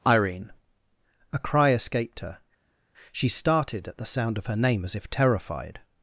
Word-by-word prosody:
"Irene" 100 -3 +3 0.8
A - - 0
cry 145 -2 +4
escaped 120 0 -1
her; - - -12 0.7
she 130 - 0
started 135 - +2
at - - -16
the 125 - -9
sound 115 -3 0
of 105 - -11
her 110 -3 -3
name 115 -5 +1
as 95 - -1
if 105 - -10
terrified. 130 -7 -1
115 Hz, 160 wpm, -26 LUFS, 105-130 Hz, 0.8 s, cry